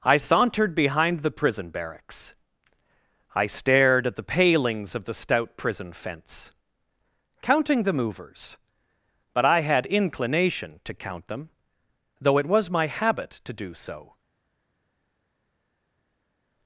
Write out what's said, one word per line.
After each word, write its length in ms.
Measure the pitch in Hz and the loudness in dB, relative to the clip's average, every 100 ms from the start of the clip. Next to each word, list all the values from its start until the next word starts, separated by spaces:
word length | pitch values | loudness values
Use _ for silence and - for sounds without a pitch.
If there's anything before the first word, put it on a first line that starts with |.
I 140 | 127 147 | 4 4
sauntered 560 | - 175 240 - 214 | 4 4 4 2 0
behind 460 | 156 139 143 165 170 | 2 2 2 0 0
the 100 | 147 | -4
prison 400 | - 143 107 87 | 0 0 0 -6
barracks. 640 | 85 82 80 - - - _ _ _ _ _ _ _ _ _ _ | -6 -8 -10 -14 -12 -12 _ _ _ _ _ _ _ _ _ _
I 100 | 95 | -2
stared 640 | 104 - - 135 135 127 123 | -2 -2 2 4 6 4 0
at 80 | |
the 80 | 107 | -6
palings 720 | 104 165 180 165 123 110 101 | -4 2 4 4 2 -2 -6
of 100 | 117 | -8
the 80 | 101 | -8
stout 440 | 110 - 120 117 - | -10 0 0 0 -4
prison 360 | 123 101 90 | -4 -4 -10
fence, 580 | - - 82 - - - _ _ _ _ _ _ _ _ _ | -10 -10 -10 -12 -14 -14 _ _ _ _ _ _ _ _ _
counting 400 | - 294 302 262 | 2 2 4 2
the 100 | 196 | 2
movers; 640 | 151 117 95 71 - - - _ _ _ _ _ _ _ | 0 -2 -4 -16 -14 -14 -16 _ _ _ _ _ _ _
but 100 | 123 | 2
I 160 | 131 170 | 4 2
had 240 | 151 139 | 2 0
inclination 920 | 117 202 190 - 120 156 180 - 82 76 | 2 0 0 -2 -2 0 0 -2 -10 -12
to 100 | - | -12
count 320 | - - 90 - | -10 -10 -10 -8
them, 220 | 110 156 _ _ _ _ _ _ _ | -10 -10 _ _ _ _ _ _ _
though 160 | 139 143 | 2 2
it 100 | 143 | 2
was 240 | 208 175 | 0 2
my 160 | 175 156 | -2 -2
habit 540 | - 226 143 - - | -2 -2 -2 -8 -14
to 100 | - | -14
do 200 | 110 95 | -8 -8
so. 420 | 82 - 76 73 _ _ _ _ _ _ _ _ _ _ _ _ _ _ _ _ _ _ _ _ _ _ _ _ _ | -10 -12 -12 -16 _ _ _ _ _ _ _ _ _ _ _ _ _ _ _ _ _ _ _ _ _ _ _ _ _